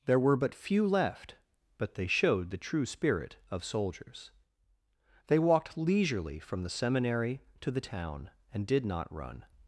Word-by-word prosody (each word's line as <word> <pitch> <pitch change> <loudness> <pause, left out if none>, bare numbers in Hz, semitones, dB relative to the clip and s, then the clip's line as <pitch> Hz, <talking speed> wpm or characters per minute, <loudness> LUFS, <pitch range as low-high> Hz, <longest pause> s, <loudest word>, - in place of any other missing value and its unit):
There 130 -1 +6
were 140 +2 +6
but 135 0 -1
few 205 +1 +2
left, 195 -2 0 0.4
but - - -5
they - - -3
showed 90 -2 +4
the 95 - -6
true 145 - -1
spirit - - -1
of 90 -1 -6
soldiers. 100 -5 -5 1.0
They 150 +1 +6
walked 165 0 +4
leisurely 160 - +1
from 90 +3 -6
the 90 - -6
Seminary 120 +2 0 0.2
to 140 - -2
the 135 0 -2
town, 80 - -8 0.2
and 105 -1 -4
did 135 -2 +2
not 85 -5 -4
run. 65 -1 -11
120 Hz, 160 wpm, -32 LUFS, 90-150 Hz, 1.0 s, There